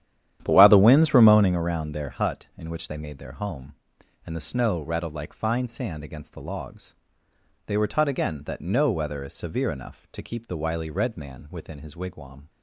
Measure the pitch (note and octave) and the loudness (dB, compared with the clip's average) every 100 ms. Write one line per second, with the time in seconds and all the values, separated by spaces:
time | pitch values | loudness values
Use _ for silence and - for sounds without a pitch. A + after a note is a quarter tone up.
0 | _ _ _ _ - D#2+ G2+ G2+ G#2+ C#3+ | _ _ _ _ 4 8 10 10 8 6
1 | D#3+ C3 A2 G#2+ G2 F2+ E2+ E2 D#2 D2+ | 6 8 8 8 6 2 0 -2 -4 -4
2 | D2 - G2+ D2 - - E2 E2 - D2+ | -6 -2 -4 -4 -16 -12 -8 -8 -6 -8
3 | D2+ C#2 C2+ C#2+ G#2 C#2+ C#2 - _ _ | -8 -10 -14 -8 -8 -8 -12 -18 _ _
4 | _ _ - E2 - B2 A#2 F2 D2 E2 | _ _ -8 -8 -4 -2 0 0 -2 -4
5 | E2 D2+ D2+ - A2 B2 B2+ - A#2 D#2 | -2 -6 -10 -6 -2 -2 -4 -6 -6 -6
6 | D2+ D#2 C#2+ - D2 F#2+ B1+ C#2+ - _ | -8 -10 -10 -12 -8 -8 -8 -14 -20 _
7 | _ _ _ _ _ _ - G#2 G#2+ - | _ _ _ _ _ _ -4 -2 0 0
8 | D3+ C3+ C3+ D2 D2 D2 E2+ A#2 C#3+ E2+ | 0 0 -4 -4 -8 -8 -2 0 0 0
9 | D2 C#2+ C#2 - E2+ G#2+ B2+ C#2 D2 - | -4 -6 -6 -6 -6 -2 -4 -4 -10 -14
10 | _ - - A#2 - E2 D#2+ E2 D#2+ D#2 | _ -14 -8 -10 -6 -4 -2 -2 -4 -4
11 | A#2+ - C#2+ C2 C#2+ F2 - D2 D2+ D#2 | -4 -4 -12 -12 -12 -12 -10 -12 -12 -8
12 | F#2 F2 C2+ C#2 D2+ _ | -8 -8 -14 -14 -18 _